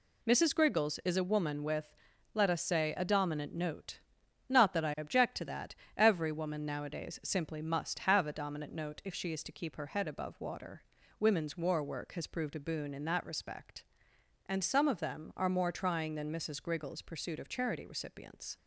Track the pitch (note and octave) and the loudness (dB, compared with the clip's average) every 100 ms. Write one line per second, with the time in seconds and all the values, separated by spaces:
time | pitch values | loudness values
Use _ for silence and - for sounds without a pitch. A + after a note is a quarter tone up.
0 | _ _ - B3 E4 - D#4 E3+ D3 - | _ _ 2 4 4 6 4 4 0 0
1 | - F3 F3+ G#3 D#3+ D3 D3 D#3 - - | 0 0 2 2 2 -2 0 -2 -4 -20
2 | - _ _ A3 G3 E3+ - E3 D#3 - | -20 _ _ 2 2 2 2 2 2 0
3 | F3+ G3+ F#3 D3+ D3 E3 F3 D3+ - - | 4 4 4 2 -2 0 0 -2 -10 -14
4 | _ _ _ _ _ C4 G3 E3+ D3+ D3+ | _ _ _ _ _ 6 6 4 0 -2
5 | D3+ B3+ B3 - - C#3 - - - - | 2 4 2 0 -6 -6 -8 -14 -14 6
6 | A3 F3+ D#3+ D3+ D3+ D3+ D3+ D3 D3 - | 6 6 0 0 -2 -2 -2 -4 -4 -8
7 | - - - F#3 D#3+ D3+ D#3+ E3 - - | -8 -10 -2 -2 -2 -4 0 -2 -2 -2
8 | - G3+ D3+ D3 D3 D3 D3+ E3 D3+ D3+ | 4 4 4 -4 -6 -6 -6 -6 -6 -6
9 | F#3 - F3 D#3 - - D#3+ - D3 G3+ | -8 -6 -4 -4 -8 -8 -8 -6 -6 -2
10 | E3 - - E3 - D#3+ - - _ _ | -4 -4 -6 -4 -6 -6 -10 -14 _ _
11 | - _ G#3+ F#3 D3+ - E3+ E3+ C#3+ C#3 | -20 _ 2 4 0 -2 2 2 0 -4
12 | - - - F3 D3+ D3+ C#3+ D#3+ D3 C#3 | -4 -6 -4 -4 -2 -4 -4 -2 -2 -4
13 | D3+ F3 - D#3 - - - - _ _ | -2 -2 -2 -8 -8 -10 -12 -20 _ _
14 | _ _ _ _ - F#3+ - C#4 D4+ G3+ | _ _ _ _ -4 -4 0 2 2 2
15 | D3 C#3+ D#3 - F#3 F#3 F3 F3 F#3 E3 | -4 -6 -10 -2 0 2 0 0 0 0
16 | D#3 D3+ D3+ D#3+ D#3+ C#3+ - E3 C#3 - | -2 -2 -2 -4 -4 -6 -2 -2 -2 -10
17 | - D#3+ - D#3 - - B3 E3 - - | -10 -8 -6 -6 -6 -2 -2 -2 -6 -8
18 | - - - - - - | -8 -12 -16 -12 -12 -12